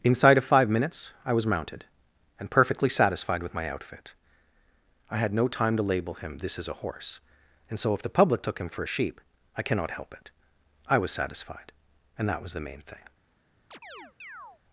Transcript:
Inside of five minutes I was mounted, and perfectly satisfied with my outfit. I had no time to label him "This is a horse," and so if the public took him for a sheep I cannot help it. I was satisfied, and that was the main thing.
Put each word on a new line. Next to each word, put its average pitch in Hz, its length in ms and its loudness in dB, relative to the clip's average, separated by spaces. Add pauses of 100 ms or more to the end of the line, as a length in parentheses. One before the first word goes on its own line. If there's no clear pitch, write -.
Inside 131 360 8
of 123 40 -2
five 131 240 6
minutes 117 440 -2 (160)
I 127 60 0
was 113 120 2
mounted, 90 400 -2 (540)
and 101 100 -10
perfectly 131 400 4
satisfied 92 540 2
with 85 100 -8
my 82 160 -6
outfit. - 460 -12 (960)
I 107 60 -2
had 110 140 0
no 113 160 2
time 113 300 0
to 107 60 0
label 90 320 -2
him 76 240 -10
"This - 180 -6
is 80 100 -8
a 73 140 -10
horse," - 380 -10 (500)
and 113 100 -6
so 110 140 2
if 101 80 -2
the - 160 -2
public 160 240 6
took - 180 -6
him 87 100 -6
for - 140 -8
a 82 40 -6
sheep - 340 -4 (380)
I 107 60 -6
cannot 92 280 -2
help - 220 -12
it. - 180 -20 (560)
I 135 120 4
was 90 120 0
satisfied, - 600 -6 (440)
and 107 120 0
that 80 120 -2
was 82 120 -12
the 76 160 -8
main 69 100 -14
thing. - 300 -18 (1600)